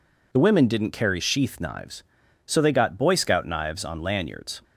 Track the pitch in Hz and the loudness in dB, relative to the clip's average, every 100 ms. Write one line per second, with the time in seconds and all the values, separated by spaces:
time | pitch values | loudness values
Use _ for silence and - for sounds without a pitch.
0 | _ _ _ 127 190 196 123 110 107 - | _ _ _ 2 4 6 4 2 -2 -2
1 | 107 90 - 139 135 - 78 50 - - | -2 0 -2 -2 -2 -4 -10 -8 -14 -18
2 | _ _ _ _ - 160 151 131 107 87 | _ _ _ _ -2 2 4 4 0 0
3 | 147 190 - 90 - 80 78 80 71 80 | 0 0 2 0 0 -4 -4 -6 -8 -6
4 | 85 101 76 50 50 - _ | -4 -4 -6 -10 -14 -16 _